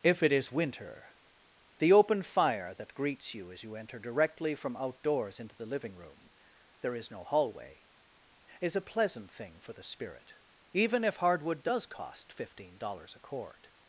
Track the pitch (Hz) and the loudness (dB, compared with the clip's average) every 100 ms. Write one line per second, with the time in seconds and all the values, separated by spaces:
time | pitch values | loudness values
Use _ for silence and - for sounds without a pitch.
0 | 170 180 156 139 123 139 160 - 98 - | 4 6 6 4 2 0 -2 -4 -12 -14
1 | - - - _ _ _ _ _ 160 202 | -18 -20 -20 _ _ _ _ _ 8 10
2 | 208 208 180 190 156 110 90 95 107 - | 8 2 2 4 4 2 -6 -10 -12 -4
3 | 143 135 - 110 90 90 110 107 110 120 | -4 -2 -6 -8 -10 -12 -10 -12 -10 -12
4 | 117 127 156 - 156 147 135 120 131 127 | -4 2 2 2 -4 -2 -6 -4 -6 -2
5 | 151 143 104 95 110 - 110 139 117 90 | 0 0 -2 -6 -14 -12 -6 -6 -6 -12
6 | 82 69 - _ - - - - 127 120 | -18 -18 -20 _ -20 -20 -20 -6 -6 -4
7 | 110 101 87 151 131 98 64 71 _ _ | -8 -10 0 2 2 -4 -16 -20 _ _
8 | _ _ _ - - - 175 180 - 226 | _ _ _ -20 -20 -4 -2 -2 -2 0
9 | 208 117 95 - 101 82 - 113 - - | 0 -2 -10 -14 -14 -14 -16 -8 -6 -6
10 | 107 62 - - - _ - 180 220 240 | -8 -10 -18 -20 -20 _ -4 2 2 4
11 | 220 - 175 175 151 156 220 240 - - | 0 2 2 4 0 -2 0 -2 -4 -10
12 | 90 - - - 117 - 92 92 110 92 | -10 -10 -14 -10 -10 -10 -18 -8 -8 -8
13 | 76 - - 135 92 - - - | -10 -16 -10 -8 -8 -14 -20 -20